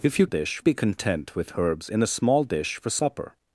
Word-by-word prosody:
"If 145 -1 +2
you 195 - +7
dish 75 - -3
be 165 - +4
content 100 - -2
with - - -6
herbs 85 -1 -1
in 110 +1 -1
a 115 - +4
small 130 +7 +3
dish 75 - -3
for - - -4
supper." - - -2
110 Hz, 220 wpm, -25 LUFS, -, -, you